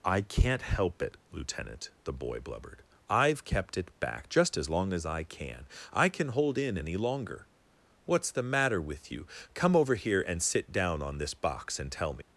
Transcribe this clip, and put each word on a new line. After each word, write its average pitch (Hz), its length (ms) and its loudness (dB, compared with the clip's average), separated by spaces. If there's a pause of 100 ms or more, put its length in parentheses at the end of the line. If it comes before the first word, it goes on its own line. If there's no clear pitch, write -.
"I 95 180 4
can't 123 420 2
help - 400 0
it, - 160 -6 (120)
Lieutenant," - 640 -8 (140)
the - 80 -4
boy 60 260 -6
blubbered. - 440 -12 (260)
"I've 139 340 2
kept - 340 -2
it - 220 -6
back 58 300 -6
just - 280 4
as 76 120 -2
long 92 240 2
as 82 120 -2
I 80 200 -4
can. 64 420 -12 (260)
I 160 160 4
can 165 200 -2
hold 135 280 2
in 135 200 0
any 80 200 -2
longer!" 120 520 -4 (580)
"What's - 260 2
the 127 120 0
matter 131 360 2
with 73 300 -6
you? - 160 -8 (280)
Come 180 220 4
over 135 200 6
here 98 260 2
and 85 200 -2
sit - 300 0
down 87 300 2
on 71 160 -4
this 73 160 -4
box - 460 -4
and 71 120 -6
tell 76 220 -2
me." 58 100 -12 (120)